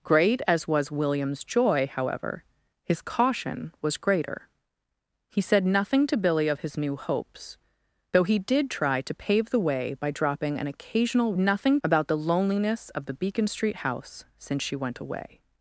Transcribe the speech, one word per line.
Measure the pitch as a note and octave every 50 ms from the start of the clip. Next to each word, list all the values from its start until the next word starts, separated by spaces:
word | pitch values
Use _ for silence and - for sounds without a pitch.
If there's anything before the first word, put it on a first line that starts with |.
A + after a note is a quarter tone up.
| _
Great | - D#3+ D#3 E3+ G#3 A#3+ B3+ -
as | - E3+ D#3+ -
was | - D#3 D3 C#3+ -
William's | D3+ D3 D3+ C#3+ C#3+ C#3+ C#3 C#3 C#3+ - -
joy, | - - A#3+ B3+ A3+ D#3+ C#3 C3+ C#3
however, | - C3+ C3 B2+ - - - - - - _ _ _ _ _ _ _ _ _
his | - E3+ - -
caution | - - - A#3+ C4+ A#3+ - - - - - - D#3+ _ _
was | - D3+ D3+
greater. | - - G3 G3 F3 - - - - - _ _ _ _ _ _ _ _ _ _ _ _ _ _ _ _ _
He | _ G3+
said | F#3+ - G#3+ G3+ F#3
nothing | F#3 F#3+ G3 G3+ - - C4+ D4
to | C#4 D#4
Billy | A3 F3+ F3+ D#3+ D#3 D#3
of | D3+ D3 -
his | - D3+ -
new | D#3 D3 C#3+ C#3+
hopes, | C#3 - - C#3+ B2+ - _ _ - - - - _ _ _ _ _ _ _ _ _ _ _
though | - F3+ F3+
he | F3 G#3+ G#3
did | F#3+ - B3+ C#4+ C#4+ -
try | - - D3+ C#3 C3+ C3
to | C3 - -
pave | - - - G3+ G#3+ A3 -
the | - A#3
way | F#3 D#3 C#3 C3 B2+ A#2+ C#3
by | - - D3
dropping | C#3+ - D#3+ C#3+ C#3+ - D#3 D3 D3
an | A#2 -
occasional | C#3+ C#3 - - - - A3+ A#3+ A#3 - B3 A#3+ A3+ F#3+ F#3
nothing | F#3+ G3 G3 G3+ - C4+ C#4 D4 -
about | D#3+ E3 D#3 D#3 -
the | D#3 D3+
loneliness | D#3 E3 E3+ F3+ G3 G3 G3 G3+ G#3 G#3+ A3+ A3 - -
of | - - C#3+
the | - E3+
Beacon | - F#3 G3 - - G#3+
Street | G#3 - - A3+ G#3+ G3
house | - - C3 B2 - - - - - - _ _
since | _ - - C#3+ C#3+
she | - - C#3+
went | C3+ C3+ B2 A#2 -
away. | - C3+ - - - - - _ _ _ _ _